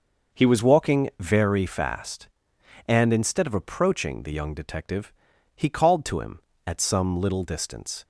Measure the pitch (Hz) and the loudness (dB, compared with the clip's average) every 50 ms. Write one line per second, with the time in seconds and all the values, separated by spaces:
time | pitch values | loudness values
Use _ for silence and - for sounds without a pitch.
0 | _ _ _ _ _ _ _ - 131 123 123 107 113 127 143 160 - - 143 143 | _ _ _ _ _ _ _ 4 4 6 6 4 6 6 6 6 6 2 2 2
1 | 139 127 _ - 95 82 104 107 107 101 101 98 92 - - - 78 64 57 - | 0 -2 _ -10 -2 2 2 4 4 4 2 0 0 -2 -4 -4 -4 -4 -4 -8
2 | - - - - - _ _ _ _ _ _ _ _ _ - - - - 117 117 | -10 -14 -16 -16 -18 _ _ _ _ _ _ _ _ _ -20 -14 -2 2 2 4
3 | 117 117 113 113 113 - - - 180 143 107 92 - - - - 170 190 185 - | 4 4 2 2 0 -2 -2 -2 -2 -2 -2 -6 -6 -6 -4 -2 0 0 0 -2
4 | - 78 65 55 58 73 76 76 76 76 76 78 76 - - 80 - - 92 101 | -6 -8 -8 -8 -10 -8 -6 -6 -6 -6 -8 -10 -10 -10 -10 -10 -8 -6 -8 -8
5 | 104 - _ _ _ _ _ _ _ _ _ - - 147 - - 160 170 185 160 | -8 -10 _ _ _ _ _ _ _ _ _ -4 -4 -4 0 2 4 4 4 2
6 | 131 - 101 73 55 52 - - _ _ _ _ _ 90 85 - - - 107 95 | 0 -4 -6 -6 -6 -8 -12 -18 _ _ _ _ _ -8 -6 -4 -2 0 0 0
7 | 92 92 90 87 92 98 92 92 90 - 82 78 - - 64 55 - - - - | 0 0 0 0 -2 -2 -2 -2 -4 -6 -6 -8 -8 -10 -10 -14 -12 -12 -12 -12
8 | - | -12